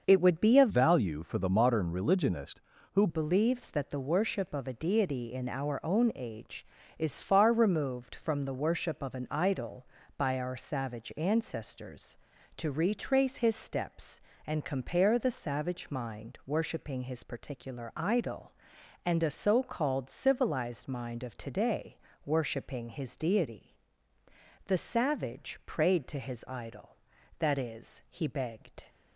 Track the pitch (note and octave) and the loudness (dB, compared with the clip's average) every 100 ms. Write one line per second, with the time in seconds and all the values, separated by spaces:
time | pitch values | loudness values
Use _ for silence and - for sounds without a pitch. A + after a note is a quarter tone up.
0 | - F#3+ F3+ D#3+ G#3+ C4 B3+ B2 C#3 F3 | 6 6 6 6 6 8 6 6 6 6
1 | F#2+ D2+ E2+ G#2+ F#2 G2 B2 A#2+ F2 F2 | 4 -2 -2 0 2 4 4 4 0 0
2 | G#2+ F#3 C#3+ D#2 C#2+ - _ - - - | 2 2 2 0 -6 -14 _ -20 -2 2
3 | G#3 D#3+ D3+ F#3 A3+ B3 - D3 C#3 C#3+ | 2 0 0 2 2 0 -2 -4 -4 -6
4 | C3 F3 A3+ - - C#3+ B2+ A#2+ D#3+ G#3+ | 0 0 0 -2 -4 -4 -6 -4 0 2
5 | F3+ C3 A#2 B2+ B2 B2+ C#3+ C#3 D#3 G3+ | 2 -2 -4 -4 -4 -2 -2 -4 0 2
6 | A#3+ - B2 A2 - - - - - - | 2 0 -8 -10 -12 -14 -16 -20 -20 -6
7 | D#3 - - G3 A3 A3+ A3 E3 C#3 B2 | -4 -4 2 6 6 6 4 4 0 -4
8 | - - - C#3+ C3+ C3 D3+ E3+ - D3 | -10 -8 -2 -2 -2 -2 0 0 -2 -4
9 | C3+ B2+ B2+ D3 F#3 E3 A2+ A2 - - | -6 -6 -4 0 2 0 -4 -10 -18 -20
10 | - - C3+ C3 B2+ B2+ - C#3+ C3+ A#2 | -20 -2 -2 0 -4 -6 -4 -2 -2 -6
11 | - - E3+ A3+ - - - - G2 D#2 | -10 -4 2 2 0 -6 -8 -10 -12 -12
12 | - - _ _ - - D#3+ C#3 F3 G#3+ | -16 -18 _ _ -16 -6 -4 0 0 0
13 | - C4+ C4+ - A3+ A3 - C3+ G2+ - | 2 2 2 2 0 0 -2 -4 -4 -8
14 | - - - - - D#3 - - - F3 | -10 -10 -18 -16 -4 -4 -2 -4 0 2
15 | G3 A#3 B3+ - - C#3+ D#3 F3+ - C3+ | 4 4 0 -2 -4 -2 -2 -6 -6 -6
16 | A#2 G#2+ A2+ - - D#3 D#3 D#3+ - C3 | -6 -8 -12 -14 -4 -2 -2 -4 -4 -6
17 | B2 B2+ - A#2+ - C#3+ C3+ A#2+ A#2 - | -6 -8 -8 -10 -8 -10 -8 -10 -10 -4
18 | E3+ A#3+ D3+ G#2+ - _ - - - - | 0 0 0 -8 -12 _ -20 -20 -20 -8
19 | - E3+ D#3+ - G#3 A#3 C4 - D3 C3 | 0 2 2 2 4 2 0 -2 0 0
20 | B2+ - C4 C4 A3+ C#3 A#2+ A#2+ - B2+ | -4 0 2 2 0 0 -4 -6 -6 -6
21 | A#2 A#2 B2 - C3+ D3+ A#3+ D#3 - - | -4 -6 -8 -8 -6 -2 0 -2 -6 -20
22 | - _ - D#3+ D3+ C#3 - B2+ A#2 G#2+ | -20 _ 0 0 0 -4 -4 -8 -6 -8
23 | C3 - D#3+ G3+ B2+ A2 _ _ _ _ | -8 -2 2 2 0 -6 _ _ _ _
24 | _ _ _ - - _ - F#3 - A#3 | _ _ _ -20 -20 _ 0 0 2 2
25 | C4 C#4+ B2+ A#2+ - - - - E3 F#3 | 2 0 -4 -6 -12 -12 -10 2 4 4
26 | C3+ C#3+ A#2+ B2 - B2+ A#2 G#2+ - _ | 0 -6 -6 -8 -6 -8 -10 -14 -20 _
27 | _ _ _ - D#3 C#3 A#2+ A2+ - - | _ _ _ -2 0 2 -2 -6 -6 -8
28 | _ - D3+ C#3 B2 A2+ - - - _ | _ -4 -4 -2 -4 -6 -16 -18 -18 _
29 | _ | _